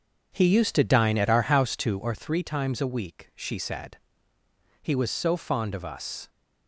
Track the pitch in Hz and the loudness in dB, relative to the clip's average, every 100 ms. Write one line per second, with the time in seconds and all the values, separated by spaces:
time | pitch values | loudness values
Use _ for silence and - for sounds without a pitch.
0 | _ _ _ - 180 208 220 - 113 123 | _ _ _ 2 4 6 4 2 4 4
1 | 110 107 101 117 110 143 131 - 127 98 | 4 2 4 2 4 2 2 -2 -2 -2
2 | 113 110 - 165 175 147 135 120 131 123 | -4 -6 -4 -4 -4 -4 -4 -2 -4 -4
3 | 92 - - - - 101 - 76 - - | -6 -12 -20 -14 -8 -6 -6 -8 -8 -18
4 | _ _ _ _ _ _ _ _ - 131 | _ _ _ _ _ _ _ _ -2 0
5 | 120 - 170 170 - 131 107 92 87 69 | 0 0 -2 -2 -2 -2 -2 -4 -8 -10
6 | - - - _ _ _ | -12 -12 -16 _ _ _